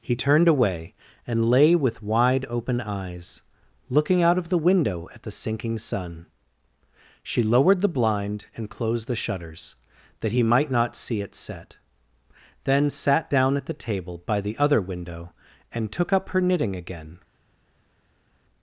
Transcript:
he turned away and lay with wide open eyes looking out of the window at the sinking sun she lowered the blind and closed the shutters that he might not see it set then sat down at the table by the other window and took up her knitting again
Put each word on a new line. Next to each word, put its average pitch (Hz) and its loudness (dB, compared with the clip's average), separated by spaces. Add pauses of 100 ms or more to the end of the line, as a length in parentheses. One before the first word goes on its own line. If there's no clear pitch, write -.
he 123 -2
turned 151 4
away 98 2 (320)
and 113 2
lay 147 6
with 143 0
wide 120 0
open 120 -2
eyes 95 -6 (460)
looking 151 2
out 175 4
of 160 -6
the 180 0
window 143 2
at - -18
the 107 -6
sinking 113 -4
sun 87 -6 (960)
she - -2
lowered 139 4
the 202 0
blind 107 -2
and 107 -6
closed 113 -2
the 120 -2
shutters 85 -8 (460)
that 107 -2
he 120 2
might 123 2
not 120 0
see 107 -2
it 101 -8
set - -10 (840)
then 143 2
sat 139 2
down 135 2
at 139 -4
the 160 -6
table 90 -6
by 104 0
the 104 -4
other 139 4
window 87 -8 (380)
and 110 -2
took - -2
up 190 0
her 185 0
knitting 156 0
again 85 -10 (1400)